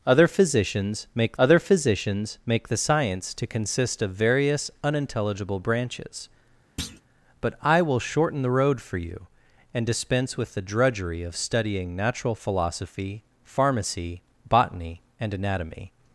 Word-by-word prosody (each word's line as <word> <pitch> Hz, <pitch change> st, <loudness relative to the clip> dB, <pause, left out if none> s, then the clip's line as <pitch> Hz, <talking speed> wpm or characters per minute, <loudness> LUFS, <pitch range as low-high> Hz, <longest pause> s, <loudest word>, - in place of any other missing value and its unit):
Other 160 Hz, +7 st, +8 dB
physicians 110 Hz, -, +1 dB
make 115 Hz, -1 st, 0 dB
other 165 Hz, +7 st, +8 dB
physicians 110 Hz, -, +1 dB
make 115 Hz, -2 st, -1 dB
the 115 Hz, -, -1 dB
science 110 Hz, -, +1 dB
to 120 Hz, -, -5 dB
consist 115 Hz, +2 st, -2 dB
of 105 Hz, -4 st, -1 dB
various 135 Hz, +8 st, +2 dB
unintelligible 105 Hz, -9 st, -2 dB
branches; 115 Hz, +5 st, -4 dB, 1.1 s
but -, -, -2 dB
I 160 Hz, +4 st, +6 dB
will 135 Hz, -9 st, +1 dB
shorten 150 Hz, -2 st, 0 dB
the 125 Hz, -, 0 dB
road 135 Hz, -1 st, +3 dB
for 95 Hz, -, -7 dB
you, 90 Hz, +1 st, -10 dB, 0.5 s
and 120 Hz, -1 st, -2 dB
dispense 125 Hz, +3 st, 0 dB
with 120 Hz, -4 st, -5 dB
the 105 Hz, -, -3 dB
drudgery 100 Hz, -5 st, 0 dB
of 85 Hz, -1 st, -9 dB
studying 100 Hz, -6 st, -2 dB
natural 120 Hz, +3 st, -1 dB
philosophy, 95 Hz, +2 st, -4 dB, 0.2 s
pharmacy, 100 Hz, -10 st, -1 dB, 0.3 s
botany, 85 Hz, -1 st, +2 dB, 0.2 s
and 110 Hz, -2 st, -5 dB
anatomy. 95 Hz, -4 st, -5 dB
110 Hz, 130 wpm, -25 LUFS, 95-130 Hz, 1.1 s, Other